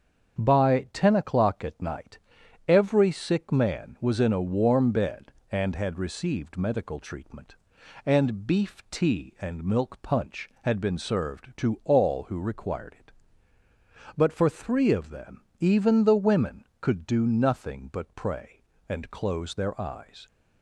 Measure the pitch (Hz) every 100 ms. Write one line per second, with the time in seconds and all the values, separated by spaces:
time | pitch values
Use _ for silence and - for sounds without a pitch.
0 | _ _ _ - 113 139 135 131 - -
1 | 196 208 - 127 107 - 80 - 85 73
2 | - - _ _ - _ - 180 202 214
3 | 196 160 - 170 - 139 113 76 - -
4 | 120 113 117 95 90 95 113 127 127 110
5 | 95 - - _ _ 98 98 82 101 85
6 | 90 - 175 117 76 90 98 113 - 73
7 | - 69 - 73 - - _ _ - -
8 | - 143 135 104 110 185 202 - _ -
9 | 170 92 - _ 92 82 85 113 131 -
10 | - 131 - - - _ 120 107 101 87
11 | - 104 76 67 - - 120 107 - 143
12 | 90 67 - 90 98 - 101 69 - -
13 | - _ _ _ _ _ _ _ _ -
14 | - - 156 - 160 - - 254 254 104
15 | 78 76 - - _ _ 175 208 208 226
16 | 214 214 202 202 101 - _ _ - 95
17 | - 117 117 113 131 127 - 67 67 92
18 | 80 - 104 76 - _ _ _ - 85
19 | 82 - 104 85 85 - 98 - 85 -
20 | - - - _ _ _